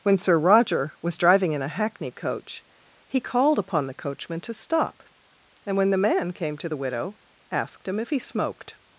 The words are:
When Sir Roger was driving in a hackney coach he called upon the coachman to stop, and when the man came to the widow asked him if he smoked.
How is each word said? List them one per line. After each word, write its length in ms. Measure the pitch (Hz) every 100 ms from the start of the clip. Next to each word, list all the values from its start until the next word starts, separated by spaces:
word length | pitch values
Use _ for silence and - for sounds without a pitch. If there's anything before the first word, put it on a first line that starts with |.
When 140 | 202 196
Sir 200 | - 165
Roger 560 | 165 220 233 160 147 -
was 160 | 170 -
driving 360 | 175 190 180
in 80 | 147
a 60 | 139
hackney 440 | 147 214 - 139
coach 520 | - 147 120 - - _ _ _ _ _
he 120 | 262
called 400 | - 240 285 285
upon 280 | 185 165 135
the 60 |
coachman 460 | 127 147 - - 170
to 120 | -
stop, 500 | 226 - 320 - - - _ _ _ _ _
and 120 | - 196
when 120 | 190
the 80 | 190
man 340 | 202 349 180
came 260 | 180 156 151
to 120 | 165
the 80 | 143
widow 400 | 131 120 156 214 _ _ _
asked 360 | 160 117 - -
him 120 | 202
if 100 | 233
he 80 | 269
smoked. 580 | - 214 131 - - - _